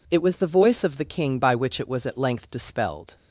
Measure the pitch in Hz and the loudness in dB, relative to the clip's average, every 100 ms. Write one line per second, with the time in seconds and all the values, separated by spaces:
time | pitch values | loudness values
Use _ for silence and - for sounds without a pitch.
0 | _ 170 180 180 180 180 214 240 180 139 | _ 2 2 0 2 4 4 4 -2 -4
1 | 151 - 147 131 131 120 127 - 123 127 | -8 -2 -2 2 2 2 0 -4 -4 -4
2 | 123 - 131 120 - 123 - - 104 76 | -4 -2 -2 -2 -6 -12 -8 -4 -4 -4
3 | - - _ | -16 -20 _